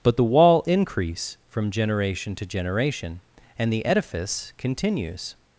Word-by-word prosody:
But 120 -1 +4
the 125 - +4
wall 160 +7 +7
increase 165 - -1
from 105 -2 -3
generation 100 -2 -2
to 105 - -8
generation 90 - -3 0.4
and 115 0 0
the 110 0 -2
edifice 110 - -2
continues. 130 - -4
110 Hz, 130 wpm, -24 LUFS, 95-145 Hz, 0.4 s, wall